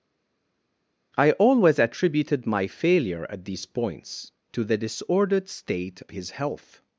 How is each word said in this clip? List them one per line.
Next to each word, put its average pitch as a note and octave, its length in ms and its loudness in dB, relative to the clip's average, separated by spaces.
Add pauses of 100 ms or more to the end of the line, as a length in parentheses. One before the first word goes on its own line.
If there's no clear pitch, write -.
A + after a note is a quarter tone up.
(1160)
I D3 180 4
always G#3 440 4
attributed C#3+ 720 0
my G2+ 180 2
failure A2+ 640 0
at G2 160 -12
these F#2+ 220 -8
points - 640 -6 (200)
to A#2+ 120 -4
the G#2+ 140 2
disordered F#3+ 720 -2
state F#2 640 -8
his F#2 200 -10
health. - 500 -10 (180)